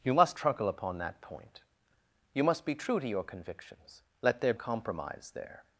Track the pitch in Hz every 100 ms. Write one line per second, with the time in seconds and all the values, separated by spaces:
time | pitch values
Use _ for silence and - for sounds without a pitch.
0 | 131 139 170 - 151 123 104 - 95 90
1 | 85 - - 80 - - _ _ _ _
2 | _ _ _ 135 151 165 - 143 - 226
3 | 131 101 90 92 87 85 - - - -
4 | _ _ 123 - 131 113 - 113 107 82
5 | 73 - - - - - -